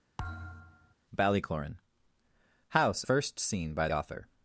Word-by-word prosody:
BALLYCLORAN 100 -7 +1 0.9
HOUSE - - +4
FIRST 140 +3 +1
SEEN 80 -7 -1
BY 80 +1 +1
AUTHOR. 75 -1 -4
85 Hz, 80 wpm, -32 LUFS, 80-105 Hz, 0.9 s, HOUSE